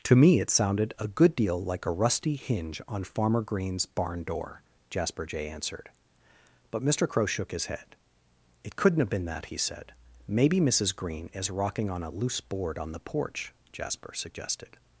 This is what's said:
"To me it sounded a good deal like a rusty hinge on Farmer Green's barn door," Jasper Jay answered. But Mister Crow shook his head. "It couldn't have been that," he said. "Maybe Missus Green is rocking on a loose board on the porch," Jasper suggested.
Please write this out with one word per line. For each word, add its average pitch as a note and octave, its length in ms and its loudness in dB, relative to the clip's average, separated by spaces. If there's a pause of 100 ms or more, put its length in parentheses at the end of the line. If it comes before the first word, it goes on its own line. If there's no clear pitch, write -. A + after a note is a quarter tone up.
"To B2+ 100 8
me C#3+ 240 10
it F#2+ 100 0
sounded G#2 480 2
a G#2+ 100 -6
good D#3+ 280 4
deal F2+ 260 0
like F2+ 240 -4
a F2 60 0
rusty A#2 440 0
hinge E2+ 520 -4
on G2+ 160 -4
Farmer A2 380 2
Green's F#2+ 440 -4
barn F2 380 -4
door," D#2+ 400 -6 (260)
Jasper D#2+ 380 -4
Jay D2+ 200 -6
answered. - 420 -10 (840)
But A2+ 100 -4
Mister D3 240 2
Crow A2+ 220 2
shook - 240 -4
his E2+ 160 -4
head. - 280 -10 (680)
"It A#2 120 -12
couldn't E3+ 260 4
have G#2 100 0
been F#2+ 140 -2
that," D#2+ 200 -6
he - 120 -10
said. - 360 -6 (340)
"Maybe C#3 320 4
Missus A#2+ 320 2
Green E2 420 -8
is F#2+ 180 -6
rocking G2 400 -2
on F2 100 -4
a D#2+ 80 -6
loose G#2 320 -4
board F#2 380 -4
on D#2+ 140 -6
the E2 60 -10
porch," - 540 -6 (180)
Jasper - 440 -10
suggested. - 640 -10 (220)